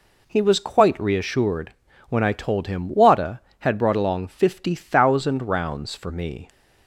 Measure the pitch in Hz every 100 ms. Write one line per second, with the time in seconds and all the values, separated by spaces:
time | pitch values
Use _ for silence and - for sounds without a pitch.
0 | _ _ _ 214 202 196 - - 208 -
1 | 104 98 - 131 110 82 80 _ _ _
2 | _ 117 107 104 - 101 95 92 90 -
3 | 226 131 82 117 _ _ 135 107 113 107
4 | 101 92 92 - 185 - 180 170 - 139
5 | 131 135 139 135 117 92 82 73 76 -
6 | 87 85 85 62 - _ _ _